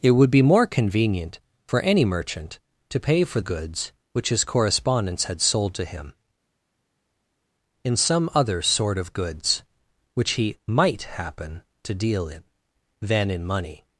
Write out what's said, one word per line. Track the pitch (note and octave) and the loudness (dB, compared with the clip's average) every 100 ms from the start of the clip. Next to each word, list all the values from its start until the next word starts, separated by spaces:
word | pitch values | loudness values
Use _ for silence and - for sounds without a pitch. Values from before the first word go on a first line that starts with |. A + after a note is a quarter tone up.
It | C3 | 6
would | B2 C3+ | 6 6
be | C3+ | 6
more | C3+ G3 | 6 6
convenient | A#3+ - G#2+ G#2 A2+ F#2 E2+ - _ _ - | 4 0 0 2 0 0 -6 -14 _ _ -4
for | B2 | -2
any | F#3+ G3+ | 2 2
merchant | A2 F2+ D#2+ - D#2+ - _ _ _ | 2 0 -4 -10 -12 -16 _ _ _
to | - | -4
pay | - E3 | 0 0
for | F3 A2+ | 2 -2
goods | F#2+ E2 E2 E2 - _ _ | -4 -6 -6 -8 -10 _ _
which | B2 - | -6 -2
his | A2+ | -2
correspondents | - B2+ G#2+ - C3 B2+ G2 F2 | 0 2 2 2 0 0 0 -4
had | - E2+ | -6 -2
sold | - A2 G2+ | 0 0 -2
to | F2 F2 | -4 -8
him, | D2 D2 _ _ _ _ _ _ _ _ _ _ _ _ _ _ _ _ _ | -8 -12 _ _ _ _ _ _ _ _ _ _ _ _ _ _ _ _ _
in | B2+ A#2+ | -2 0
some | - E3+ E3 | 2 0 2
other | D3+ A#2 F2 | 0 0 -2
sort | - - G#2+ F#2+ | -2 0 0 -2
of | F2+ | -4
goods | - F2 D#2 - - _ _ _ _ _ - | -6 -6 -6 -4 -4 _ _ _ _ _ -4
which | A2+ | -2
he | - G#2+ - - | 0 -2 -4 -2
might | A#2 F3+ G#2 | 2 2 0
happen | - - E2+ - D#2+ E2 _ _ | -10 -10 -10 -10 -12 -12 _ _
to | - | -8
deal | G2 A2 G2+ E2 | -2 0 0 -4
in, | D2+ _ _ _ _ _ _ | -10 _ _ _ _ _ _
than | G2+ A2 G2 | 0 0 0
in | F2+ F2 | -2 -2
money. | G2 F2 - _ | -4 -6 -14 _